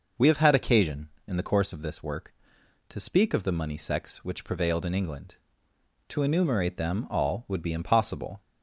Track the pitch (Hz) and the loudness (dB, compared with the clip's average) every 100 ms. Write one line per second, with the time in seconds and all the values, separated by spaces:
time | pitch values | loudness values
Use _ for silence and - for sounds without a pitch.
0 | _ - 139 151 156 139 - 117 82 73 | _ 2 4 6 6 4 4 4 4 -2
1 | 76 - - 90 85 101 92 78 76 - | -10 -16 -4 -4 2 2 2 -4 -8 -6
2 | 78 76 - _ _ _ _ _ _ 107 | -6 -6 -8 _ _ _ _ _ _ -6
3 | - 180 220 123 95 87 78 76 - 78 | 0 2 2 0 0 -2 -2 -6 -4 -4
4 | - - 87 90 - 85 85 82 87 92 | -4 -10 -8 -8 -6 -2 0 0 0 -2
5 | 87 71 85 - _ _ _ _ _ _ | -2 -6 -12 -20 _ _ _ _ _ _
6 | _ - 143 165 170 110 87 - 82 95 | _ -2 0 0 0 0 -2 -2 -2 -2
7 | - 98 71 98 - 95 82 80 87 113 | -2 0 0 -2 -4 -4 -2 -4 2 2
8 | - 73 - - _ _ | 2 -4 -8 -10 _ _